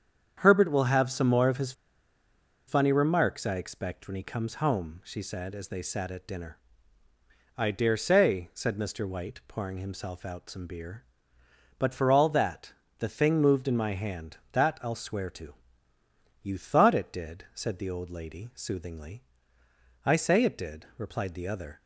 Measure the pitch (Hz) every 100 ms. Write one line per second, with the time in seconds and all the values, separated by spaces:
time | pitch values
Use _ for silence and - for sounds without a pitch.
0 | _ _ _ - 190 196 180 143 127 135
1 | 127 - 127 123 127 131 131 - _ _
2 | _ _ _ _ _ _ _ 147 139 139
3 | 151 170 113 - 110 92 - - 92 -
4 | - 98 - 117 113 - 156 110 82 82
5 | - 110 95 98 92 101 95 95 87 107
6 | 92 92 - 90 82 - _ _ _ _
7 | _ _ _ _ _ - 107 98 117 110
8 | - 190 175 95 85 - 123 101 104 -
9 | 101 92 95 - - - 95 92 95 92
10 | 95 90 95 87 - 95 87 87 82 110
11 | _ _ _ _ _ _ _ _ 131 -
12 | 131 139 156 147 98 78 - _ _ _
13 | 110 - 151 160 143 135 131 120 107 95
14 | 107 87 80 - _ 123 151 - 120 117
15 | - 104 90 - 80 - _ _ _ _
16 | _ _ _ _ 101 95 - 143 214 151
17 | - 92 80 90 - - 120 90 98 90
18 | 87 85 80 85 117 - - 95 85 80
19 | 76 110 _ _ _ _ _ _ _ _
20 | - 160 - 190 240 - 85 76 - -
21 | 104 - 98 85 90 104 78 -